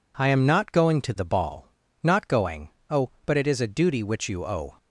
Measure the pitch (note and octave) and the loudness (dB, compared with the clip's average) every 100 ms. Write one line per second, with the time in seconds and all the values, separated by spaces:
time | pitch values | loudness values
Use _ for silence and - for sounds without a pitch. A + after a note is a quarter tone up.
0 | _ - C3+ C3+ C3 E3+ G#3+ F3 E3 D#3 | _ -2 2 4 4 2 2 2 4 2
1 | B2 G#2+ F2 G2 D#2+ D2 - _ _ _ | -2 -6 -2 0 -2 -8 -20 _ _ _
2 | D#3+ G3 - B2 F2+ D#2 D2+ _ _ D3 | 0 0 2 0 0 -6 -14 _ _ -2
3 | B2+ _ - D3 C#3 B2 A#2 G2+ F3 C3 | -2 _ -2 0 0 -2 -2 0 0 0
4 | G#2 A2 - F2+ E2 F#2 C#2 - _ | -2 -4 -4 -6 -4 -6 -8 -14 _